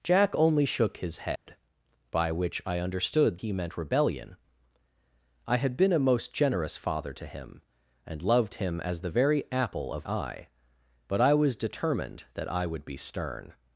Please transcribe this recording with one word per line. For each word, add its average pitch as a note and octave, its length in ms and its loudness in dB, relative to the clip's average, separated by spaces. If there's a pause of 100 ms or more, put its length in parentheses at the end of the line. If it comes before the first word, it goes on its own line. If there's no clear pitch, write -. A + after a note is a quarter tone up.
Jack G3 320 2
only D#3 300 4
shook - 320 0
his E2+ 220 -4
head, - 360 -6 (540)
by E2 220 2
which E2+ 340 -2
I F2 140 0
understood F#2 580 2
he G#2+ 160 -4
meant F2+ 240 -4
rebellion. D#2+ 600 -2 (1080)
I B2 100 2
had B2+ 200 0
been F#3+ 160 4
a D#3+ 60 4
most C3 340 4
generous G2 440 0
father D2+ 360 -4
to D#2 140 -10
him, C#2 340 -12 (460)
and D#2+ 160 -6
loved A2+ 320 2
him E2+ 260 -2
as E2+ 220 -4
the F2+ 80 -2
very C#3 420 2
apple E2+ 400 -2
of - 140 -6
eye; C#2 460 -6 (600)
but G2+ 140 2
I C#3 120 6
was D3 220 2
determined G#2 680 -4 (100)
that E2 140 -4
I F2+ 180 -2
would D#2+ 180 -4
be C#2 120 -8
stern. A#1+ 580 -6 (220)